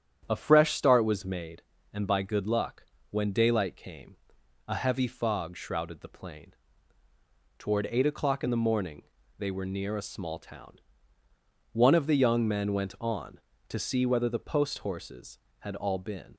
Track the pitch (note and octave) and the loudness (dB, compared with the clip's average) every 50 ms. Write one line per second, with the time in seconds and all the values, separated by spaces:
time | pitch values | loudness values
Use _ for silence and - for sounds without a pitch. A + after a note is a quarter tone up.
0 | _ _ _ _ - - A2+ - - - D#3 D3+ D#3 - - - - C#3 B2+ A#2+ | _ _ _ _ -4 -4 -4 -4 4 6 8 8 8 6 0 2 4 6 6 6
1 | A2+ A2 G#2+ G2+ - F#2+ F#2 F2+ E2+ D#2+ E2 - _ _ _ _ _ _ - G#2 | 6 2 0 0 -2 -4 -4 -4 -6 -10 -12 -16 _ _ _ _ _ _ -6 -4
2 | G#2 F#2+ G2+ G2 G2 F#2+ G#2+ G#2 F#2 G2+ A2+ A2+ F#2 - - - - _ _ _ | 0 0 0 0 0 0 -2 -2 0 0 -2 -2 -2 -4 -8 -18 -20 _ _ _
3 | - _ - G#2 G#2 G#2 F#2+ A2+ A2+ A#2 A#2+ A2+ G2 F2+ - - - F#2+ E2+ C#2+ | -18 _ -4 -2 -2 0 2 2 2 4 4 2 0 -2 -6 -12 -16 -14 -14 -14
4 | - - G2 _ _ _ - _ _ _ _ _ _ - G2+ F#2 G#2 C3 B2 C3 | -16 -18 -20 _ _ _ -20 _ _ _ _ _ _ -8 -6 -2 -2 -2 0 0
5 | C3 A#2 - - A#2 A2 G#2+ F#2+ E2+ E2 F2 - - - F#2+ E2 E2+ E2 E2+ E2 | -2 -2 -2 -2 -2 -2 0 -2 -4 -8 -10 -12 -8 -4 -4 -4 -4 -4 -10 -14
6 | - - - - - F2+ D#2 D#2 - - - _ _ _ _ _ _ _ _ _ | -14 -18 -16 -12 -12 -12 -12 -12 -16 -20 -20 _ _ _ _ _ _ _ _ _
7 | _ _ _ _ _ _ _ _ _ _ _ _ - G#2 G#2+ G2+ G#2 - A#2 B2 | _ _ _ _ _ _ _ _ _ _ _ _ -2 0 0 0 0 0 0 2
8 | C3+ D3 D3 - - C#3 C3+ - - B2 A#2+ A#2 A2+ A2+ A2+ G#2+ F#2+ E2 D2+ D2 | 2 2 0 0 -2 -2 0 0 -2 -2 0 2 2 2 2 2 0 -2 -8 -12
9 | _ _ _ _ _ _ _ - G#2 G2 F#2+ F#2+ F#2+ F#2+ F#2+ G2 G2 G2+ G#2+ G#2 | _ _ _ _ _ _ _ -6 -4 -4 -4 -4 -4 -4 -4 -4 -4 -4 -4 -6
10 | - - - - F#2 E2 D#2+ D#2+ - - D#2+ C#2 A#1 - - - _ _ _ _ | -6 -8 -10 -8 -6 -6 -6 -8 -10 -14 -16 -16 -16 -18 -20 -20 _ _ _ _
11 | _ _ _ _ _ _ _ _ _ _ _ _ _ _ _ A2+ A#2 C3 D#3+ E3+ | _ _ _ _ _ _ _ _ _ _ _ _ _ _ _ 6 6 8 6 6
12 | C#3 D3+ D3+ C#3 B2+ A#2 A#2 A#2+ A#2 G#2+ G#2 G#2 G2+ G#2 G2+ G2 G2 G2 - - | 4 2 4 4 4 4 4 2 2 0 0 0 0 0 0 0 -2 -2 -6 -6
13 | A#2 A#2 A2 F2 C#2 - - - _ _ _ _ _ _ - G#2+ - - - B2+ | -4 -4 -4 -4 -6 -10 -16 -20 _ _ _ _ _ _ -6 -6 -4 -2 0 0
14 | B2+ B2 B2 A#2+ A#2+ A#2 A2 A2 - - - D3 D3 - - - - - E2 E2 | 2 2 2 2 2 0 -2 -4 -6 -2 0 0 0 0 -4 -8 -6 -6 -6 -6
15 | - - B1+ B1 A#1 - - _ _ _ _ _ - G#2 G2 - - G2+ F#2+ F#2 | -10 -14 -16 -16 -16 -18 -20 _ _ _ _ _ -10 -8 -8 -4 -2 -2 -2 -2
16 | F#2 G#2+ G2+ F2 C2 - - | -4 -6 -8 -8 -10 -14 -20